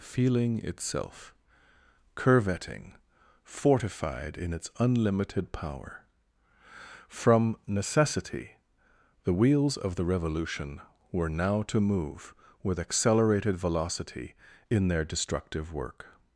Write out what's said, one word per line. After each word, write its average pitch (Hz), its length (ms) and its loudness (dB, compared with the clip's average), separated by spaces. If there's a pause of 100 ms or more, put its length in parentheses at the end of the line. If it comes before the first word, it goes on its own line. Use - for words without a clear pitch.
Feeling 120 560 2
itself, - 760 -6 (800)
curvetting, 98 800 2 (480)
fortified 80 920 0
in 85 160 -4
its - 160 -8 (100)
unlimited 104 720 0
power 69 540 -10 (1000)
from 113 500 4 (100)
"necessity," - 880 -2 (720)
the 92 80 2
wheels 139 420 4
of 92 200 -4
the 90 100 0
revolution 80 760 -2 (320)
were 85 180 0
now 95 340 0
to 113 180 0
move 95 520 -2 (300)
with 90 160 0
accelerated 107 760 2
velocity 82 760 -4 (340)
in 98 200 2
their 82 140 2
destructive 80 720 -6
work. 65 320 -8 (300)